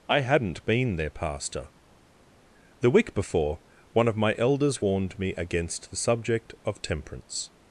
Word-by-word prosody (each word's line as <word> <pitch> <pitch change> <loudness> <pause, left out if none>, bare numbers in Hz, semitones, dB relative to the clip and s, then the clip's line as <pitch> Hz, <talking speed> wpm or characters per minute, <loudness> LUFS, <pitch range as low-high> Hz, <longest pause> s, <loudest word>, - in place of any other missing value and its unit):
I 145 - +6
hadn't 145 +4 +1
been 115 -1 +2
their 80 -2 -2
pastor 75 -2 -6 1.1
the - - +6
week - - +5
before 75 0 -1 0.3
one 115 +1 +4
of 115 - +3
my 105 -1 +3
elders 140 +1 +2
warned 95 -2 0
me 95 0 -2
against 85 -1 -3
the 95 - -13
subject 115 +4 0
of - - -5
temperance. 65 - -6
105 Hz, 150 wpm, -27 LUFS, 85-120 Hz, 1.1 s, I